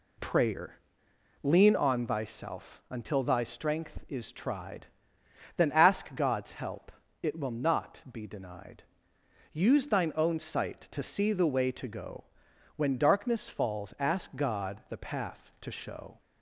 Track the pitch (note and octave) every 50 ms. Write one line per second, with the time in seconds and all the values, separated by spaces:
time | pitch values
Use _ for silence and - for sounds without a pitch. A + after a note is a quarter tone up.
0 | _ _ _ - - - - D#3 B2 A2+ G2+ - F2 - - - _ _ _ _
1 | _ _ _ _ _ _ _ _ - C#3 D#3 F3+ G3+ G#3+ G#3 - D3+ C3+ B2+ A#2+
2 | A#2+ A2 A#2 G#2+ A2 - - - - G#2 F#2+ F#2 - - - - _ _ - A#2+
3 | A2 - D3+ C3+ B2+ C3 C3 A#2+ A#2+ - - - - D3+ D3+ D#3+ D#3+ - - -
4 | - - D3 B2 A2+ - - - - C3+ G#2 F#2+ F#2 G2 G2+ G2 - - _ _
5 | _ _ _ _ _ _ _ - - - - - E3+ D3 C3+ D#3 E3 F#3 F#3+ -
6 | - - C#3+ C3 D3 C3 A#2 G#2 G#2 - - - - G2+ G2 G2+ - - - -
7 | _ _ _ _ - D#3 - E3+ D3 B2+ A#2 A#2 C3 E3 D#3 A2+ F2+ - - -
8 | - C3 A2+ A#2 G#2+ G2 G#2+ G2 F#2+ F2+ F2+ F#2 F#2 F#2 F#2 - - _ _ _
9 | _ _ _ _ _ _ _ _ - _ _ D3+ F3 A3+ C#4 D4 A#3 - A3 F#3+
10 | F3 D#3+ - D#3 D#3 E3+ E3 D#3 - - - C#3 G#2 F#2 F#2+ - - - - D3
11 | C3 - - - G3+ G#3+ G#3+ F3 F3+ D#3 B2+ C3 B2+ C3 B2+ - - A#2 G#2+ G#2+
12 | - F#2 - - - _ _ - _ _ _ _ _ - _ - D3+ C#3 C3+ A#2+
13 | D3 D3 F#3+ G3 - A#3+ A#3 G#3+ - - - - C3+ A2 G#2+ G#2 G#2 - - -
14 | C#3+ C#3+ E3+ F#3+ - - - B2+ D3 B2+ A2 G2+ G2 F#2+ G2+ G#2+ - _ A#2 -
15 | - - D3+ C3+ A#2 G#2+ - - - - _ _ - C3 - - - G#2 G2 -
16 | - - G2 - _ _ _ _